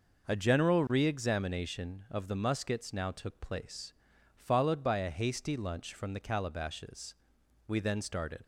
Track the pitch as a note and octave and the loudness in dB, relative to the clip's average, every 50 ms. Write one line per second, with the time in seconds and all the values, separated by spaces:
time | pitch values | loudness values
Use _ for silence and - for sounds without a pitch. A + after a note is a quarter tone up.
0 | _ _ _ _ _ - G#2+ G2+ F#2 A#2 B2+ C#3+ D#3+ E3+ F3 F3 D3+ A#2+ B2 C3 | _ _ _ _ _ -2 -2 2 6 6 6 8 8 6 6 6 4 4 4 4
1 | C#3+ D#3 D3 C3+ A2+ A#2+ A2 G2+ F#2+ F2+ F2+ F2+ F2 - - - F2 F2+ F#2 F#2+ | 4 4 2 0 0 2 2 2 2 0 0 -2 -2 -4 -6 -6 -6 -6 -8 -10
2 | G2 - - G#2 F#2+ F#2 G#2 G2 G#2 A#2+ C#3 - - - B2 A2+ - - - G2 | -12 -6 -6 -4 -2 -2 -2 0 2 0 0 0 -2 -4 -4 -4 -4 -6 -4 -2
3 | F#2 F#2+ F#2 - - G2 - _ - - F#2+ F2 - - - - - - _ _ | -2 -2 -4 -4 -8 -8 -8 _ -8 -6 -6 -6 -6 -8 -12 -14 -14 -14 _ _
4 | _ _ _ _ _ _ _ _ - - B2 B2 C#3 D#3 D#3+ D3 C3+ C3 A2 G2+ | _ _ _ _ _ _ _ _ 0 2 4 4 4 2 0 0 2 0 2 2
5 | F#2 F2+ D2+ F#2 A2+ B2 A#2+ - - D3+ D3 B2+ G#2 F2+ E2+ F2 - - - - | 0 -2 -2 0 0 0 -2 -2 -4 -4 -4 -2 -2 -4 -4 -4 -8 -10 -10 -8
6 | - G2 F#2+ G2 - - A2+ G#2 F#2+ F2 D#2+ E2+ D#2+ D#2 - - - - - - | -6 -6 -6 -6 -4 -2 -2 -2 -2 -2 -4 -4 -4 -4 -6 -8 -12 -14 -12 -14
7 | - - - _ _ _ _ _ _ _ _ _ _ - G#2+ A2 G2 G#2+ G2+ G#2 | -14 -14 -16 _ _ _ _ _ _ _ _ _ _ -2 -2 0 2 2 0 0
8 | G2+ - - F2+ D#2+ D#2 - - - | -2 -2 -2 -2 -2 -2 -6 -10 -10